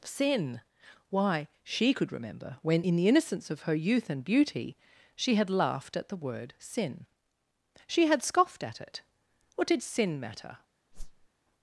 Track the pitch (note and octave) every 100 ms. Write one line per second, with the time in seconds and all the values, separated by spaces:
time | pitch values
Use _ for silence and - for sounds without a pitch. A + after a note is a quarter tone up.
0 | - - C#4 C4+ C#3+ A#2 _ _ - -
1 | _ G3 G3+ D#3+ D3 _ - - A#3 C#4
2 | - - A2+ - - C3 D#3+ E3 F3+ E3+
3 | F#3 D4+ - F3+ - D#3 - D#3 E3 B3
4 | - C#3 B2+ B3 D4 - - - _ _
5 | _ - - G#3+ F#3+ F#3+ C#3+ C3 - F3
6 | - F#3 C#3 A2 B2 - - - E3+ -
7 | - _ _ _ _ _ _ - - -
8 | D#4+ D4+ - - F4+ - A2+ - - -
9 | _ _ _ _ _ - F4 D#4+ - -
10 | G3 C#3+ A2+ - - - _ _ _ -
11 | - - _ _ _ _